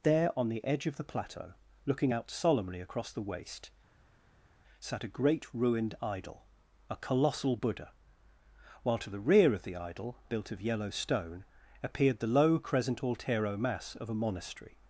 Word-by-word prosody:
There, 160 +2 +5
on 125 -3 +1
the 110 -1 -4
edge 140 +2 0
of 145 -3 -3
the - - -5
plateau, - - -8 0.3
looking 140 -1 +2
out 115 -1 -1
solemnly 105 - +2
across 90 - -6
the - - -6
waste, - - -9 1.1
sat - - -6
a - - -8
great 145 +5 +3
ruined 115 -3 +1
idol, 100 -3 -6 0.4
a - - -4
colossal 135 -1 +1
Buddha, 105 - -4 0.9
while 115 -2 +1
to - - -8
the 100 0 -8
rear 185 - +9
of 95 - -6
the 90 - -8
idol, 90 +9 -8
built 110 -2 -4
of 105 - -7
yellow 105 -1 -2
stone, 85 0 -2 0.4
appeared 135 -2 +2
the 115 - -1
low 150 +7 +6
crescent 130 -5 0
altero 115 -4 -1
mass 115 -4 -3
of 115 - -9
a - - -2
monastery. 110 -5 -5
115 Hz, 165 wpm, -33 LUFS, 105-135 Hz, 1.1 s, rear